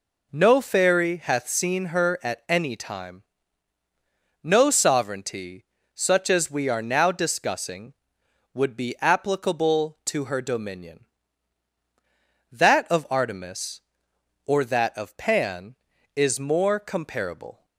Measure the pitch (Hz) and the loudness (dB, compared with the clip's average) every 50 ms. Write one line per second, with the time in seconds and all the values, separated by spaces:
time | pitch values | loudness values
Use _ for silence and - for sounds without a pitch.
0 | _ _ _ _ _ _ 135 147 175 220 254 277 - - - 196 185 180 175 175 | _ _ _ _ _ _ 0 4 6 6 6 6 2 0 2 4 4 6 4 4
1 | 170 170 175 165 - - 131 120 - - - - - 180 185 185 185 170 160 180 | 2 0 -4 -4 -2 -2 -2 -2 -2 -4 -4 -2 -2 -2 -2 -4 -4 -4 -2 0
2 | 175 175 180 - - 120 117 _ _ - 170 175 170 139 113 - - - 104 95 | 0 0 -2 -2 -6 -6 -6 _ _ -2 0 0 0 -2 -6 -10 -10 -10 -10 -10
3 | 92 90 90 92 _ _ _ _ _ _ _ _ _ _ _ _ _ _ _ _ | -10 -14 -16 -20 _ _ _ _ _ _ _ _ _ _ _ _ _ _ _ _
4 | _ _ _ _ _ _ _ _ - 151 180 233 269 294 269 - - 170 135 123 | _ _ _ _ _ _ _ _ -2 2 4 4 6 4 4 4 4 4 4 2
5 | 110 101 101 98 95 - - 98 92 90 92 95 _ _ _ _ _ _ _ - | 0 -2 -10 -10 -10 -10 -10 -10 -12 -12 -14 -18 _ _ _ _ _ _ _ -6
6 | - - 185 190 185 - 190 175 160 - 143 147 139 135 120 113 110 117 127 143 | 0 2 2 2 2 2 0 0 0 -2 -4 -4 -2 -2 -2 -2 -4 -2 0 2
7 | 165 185 185 175 175 151 - - - 117 95 - - - 92 92 110 131 _ _ | 2 2 0 -2 -4 -4 -4 -4 -4 -6 -6 -6 -8 -10 -10 -14 -14 -20 _ _
8 | _ _ _ _ _ _ _ _ _ _ _ 127 135 135 113 117 127 120 - _ | _ _ _ _ _ _ _ _ _ _ _ -2 -2 -2 0 -6 -6 -6 -6 _
9 | 135 - - - - 202 196 185 - 196 175 147 160 160 160 156 156 156 - _ | 2 2 2 2 0 -4 -6 -2 -2 -4 -2 0 0 2 2 2 0 -4 -8 _
10 | _ - - 147 139 123 143 131 127 135 123 113 107 101 95 90 87 82 80 80 | _ -6 -4 -4 -4 -4 -4 -4 -2 -2 -4 -4 -4 -8 -10 -12 -14 -18 -20 -20
11 | _ _ _ _ _ _ _ _ _ _ _ _ _ _ _ _ _ _ _ _ | _ _ _ _ _ _ _ _ _ _ _ _ _ _ _ _ _ _ _ _
12 | _ _ _ _ _ _ _ _ _ _ 123 117 160 202 262 311 254 - 170 165 | _ _ _ _ _ _ _ _ _ _ 0 4 6 6 6 6 4 2 0 0
13 | 147 - 135 131 127 117 101 95 90 90 95 - - - - - _ _ _ _ | 0 0 0 0 0 -2 -4 -10 -12 -12 -10 -10 -10 -10 -12 -16 _ _ _ _
14 | _ _ _ _ _ _ _ _ _ - 143 143 135 113 127 120 117 107 _ 107 | _ _ _ _ _ _ _ _ _ 0 0 0 0 0 2 0 0 0 _ -6
15 | 107 - _ - - - 220 196 131 101 92 90 95 107 127 _ _ _ _ _ | -10 -10 _ -6 0 0 2 2 0 -2 -6 -10 -14 -18 -20 _ _ _ _ _
16 | _ _ _ 139 143 139 120 135 139 143 151 170 190 202 208 208 208 - - 180 | _ _ _ 0 0 0 0 -4 -2 -2 0 2 2 0 0 -2 _ -6 -6 -6
17 | 156 - - 123 98 90 82 - - 58 - _ _ _ _ | -6 -6 -6 -6 -6 -6 -8 -10 -14 -18 -18 _ _ _ _